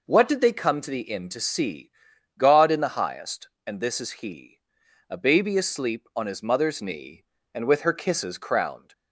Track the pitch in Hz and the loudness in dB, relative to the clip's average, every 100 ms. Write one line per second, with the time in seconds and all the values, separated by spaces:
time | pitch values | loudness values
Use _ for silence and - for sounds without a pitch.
0 | - 170 240 277 240 - 165 147 143 131 | 4 4 4 4 2 4 0 0 -4 -6
1 | - 101 90 117 - - 127 73 - _ | -6 -8 -8 -8 -6 -2 -2 -4 -16 _
2 | _ _ _ _ 131 151 156 156 139 123 | _ _ _ _ 6 8 6 2 -2 -2
3 | 85 65 87 - - _ - 101 120 - | -4 -4 -12 -12 -14 _ -12 -4 -4 -4
4 | 117 - 110 76 64 _ _ _ _ _ | -10 -10 -12 -12 -18 _ _ _ _ _
5 | _ 90 131 165 208 196 180 - 123 113 | _ -2 2 4 2 -2 -2 -4 -4 -4
6 | _ - 107 98 110 131 156 - 98 78 | _ -8 -6 -6 -2 0 0 -2 -8 -10
7 | 67 82 _ _ _ 120 117 147 170 165 | -12 -20 _ _ _ -6 0 2 2 -2
8 | - 165 92 87 - 117 80 62 _ _ | -4 -4 -6 -10 -2 -2 -2 -8 _ _
9 | _ | _